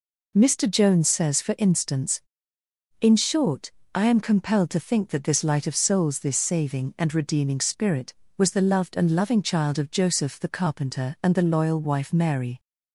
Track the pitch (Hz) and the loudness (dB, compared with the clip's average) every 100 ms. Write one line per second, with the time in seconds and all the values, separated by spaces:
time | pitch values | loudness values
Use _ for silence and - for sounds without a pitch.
0 | _ _ _ 196 262 - 247 - 202 180 | _ _ _ 2 4 2 0 2 4 4
1 | 156 - 156 143 - 214 202 170 - 135 | 2 0 0 -2 -4 0 0 0 -2 -4
2 | 131 - _ _ _ _ _ _ _ _ | -4 -8 _ _ _ _ _ _ _ _
3 | 226 220 - 320 240 135 - - - 190 | 4 4 2 0 0 -2 -10 -20 -8 -2
4 | 226 233 - 208 185 214 170 170 - 226 | 2 2 2 0 2 0 0 -2 -2 -2
5 | 190 147 143 147 156 147 160 - - 196 | -2 -4 -2 0 0 0 -2 -2 0 2
6 | 160 139 143 131 - 170 143 131 131 - | 0 -2 -4 -4 -2 -2 -2 -4 -6 -4
7 | 165 160 143 151 139 135 - - 214 139 | -2 -2 -2 -2 0 -2 -4 -2 -2 -2
8 | 123 _ - - 190 196 190 190 185 - | -6 _ -20 -2 0 2 2 2 -2 0
9 | 175 165 202 226 - 170 147 147 147 - | 2 2 2 0 0 -2 0 -2 -2 0
10 | 180 - 143 - - - 180 - 135 135 | 0 0 -4 -4 -8 -2 -4 -2 -6 -4
11 | 131 165 185 180 175 160 160 160 147 139 | -6 -2 0 2 2 2 0 0 0 -2
12 | 139 170 165 139 123 127 _ _ _ | 0 0 0 0 -4 -8 _ _ _